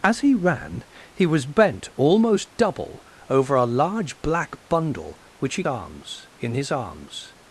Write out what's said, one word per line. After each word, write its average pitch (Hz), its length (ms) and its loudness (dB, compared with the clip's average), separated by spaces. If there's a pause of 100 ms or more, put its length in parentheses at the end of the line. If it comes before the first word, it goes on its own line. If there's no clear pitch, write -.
As 214 180 2
he 277 120 4
ran 156 520 -2 (280)
he 185 140 2
was 151 180 2
bent 147 500 2
almost 202 600 2
double - 480 -2 (240)
over 135 260 2
a 123 140 4
large 160 540 -2
black 160 340 -4 (100)
bundle 143 540 -2 (160)
which - 180 -4
he 190 100 -4
arms 82 720 -10
in 117 160 -6
his 135 180 -4
arms. 82 600 -8 (160)